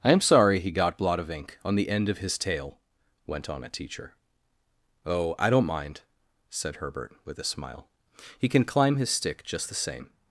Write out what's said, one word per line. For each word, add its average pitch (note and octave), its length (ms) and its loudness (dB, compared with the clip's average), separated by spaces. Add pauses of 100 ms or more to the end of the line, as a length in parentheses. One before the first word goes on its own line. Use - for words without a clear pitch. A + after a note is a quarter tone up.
"I B2 80 6
am F#3+ 100 6
sorry G#2 380 6
he F2+ 120 -4
got F2 260 0
blot F2 220 2
of E2 120 -8
ink D2+ 340 -12
on G2 100 0
the G2+ 140 0
end G#2 180 0
of G2+ 120 -4
his F#2+ 180 -4
tail," C#2+ 400 -4 (480)
went D2+ 240 -8
on C#2 140 -8
a B1+ 60 -14
teacher. - 440 -12 (920)
"Oh, E2+ 340 0
I G#2+ 100 4
don't B2 160 6
mind," D2 360 -6 (480)
said - 280 -6
Herbert, - 380 -10 (100)
with D2+ 140 -12
a - 40 -12
smile. - 440 -10 (500)
"He - 100 0
can B2+ 180 4
climb C#3 320 4
his C3+ 120 -2
stick - 340 -2
just - 240 -6
the - 80 -12
same." - 360 -8 (200)